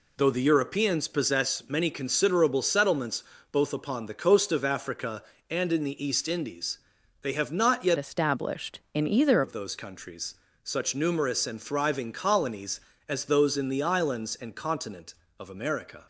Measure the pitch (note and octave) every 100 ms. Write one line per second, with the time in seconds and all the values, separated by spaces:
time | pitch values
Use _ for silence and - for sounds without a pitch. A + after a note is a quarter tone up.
0 | _ - C#3 B2 C3+ D3 B2 G3 G#3+ E3
1 | - D3 B2+ C3+ B2+ - - D3 E3+ -
2 | B2+ - G3 F3+ D#3+ C3+ B2 G3+ G#3 D3+
3 | A#2+ - - - _ C#3+ C#3+ C3+ C#3+ B2
4 | A2 G#2 E3+ G3+ - D3+ C3+ C3+ - B2
5 | A#2+ G#2+ - _ _ E3 F3+ E3 C#3+ C#3
6 | C#3+ B2+ - F3 B2+ E2+ - - _ _
7 | _ _ C#3 C#3+ D3 F3 A#3 B3 F3+ E3
8 | C3+ - D#3 C#3+ D#3 - - - _ D3+
9 | D3+ G#3+ D4+ G3 C3+ A2 G2 - G#2 F#2
10 | - E2+ - - _ _ - C3+ - C3+
11 | E3 E3+ C#3 A#2 C3 A2+ - C#3+ D3 C3+
12 | A#2 - F#3+ G#3 C#3 G#2 G2 - _ _
13 | - C#3 - D3 D3 C#3 C3+ C3+ D#3 F#3
14 | D#3 A#2+ A2 - A#2 - D#3 D#3+ - F#2
15 | E2+ - _ _ F#2+ F#2+ C3+ C3+ - D#2